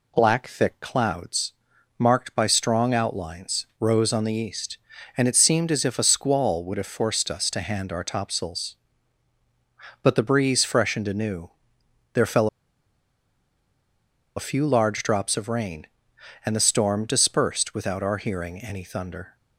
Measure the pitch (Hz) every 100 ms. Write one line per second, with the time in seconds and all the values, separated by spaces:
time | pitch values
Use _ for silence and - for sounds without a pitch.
0 | _ - 113 120 - - 104 _ - 131
1 | 110 85 - - - _ _ _ _ _
2 | 120 123 - - 110 - - 113 123 120
3 | 113 98 80 85 95 - - _ 110 110
4 | 110 113 110 110 110 - - - _ -
5 | - - 123 - - 160 165 147 135 -
6 | 110 - 139 139 120 85 87 101 95 -
7 | 113 - - - - 104 87 92 95 85
8 | - 104 98 - 87 85 - - _ _
9 | _ _ _ _ _ _ _ _ - -
10 | 139 127 110 139 135 127 - 127 101 117
11 | 101 101 110 90 85 _ _ _ _ _
12 | _ - 110 127 107 _ _ _ _ _
13 | _ _ _ _ _ _ _ _ _ _
14 | _ _ _ - - 135 147 123 107 104
15 | - 104 - - 104 117 104 80 - _
16 | _ _ - - - 110 - - 104 104
17 | 110 127 - 156 117 - - 110 101 92
18 | 98 101 117 92 87 90 107 98 90 104
19 | 92 85 87 _ _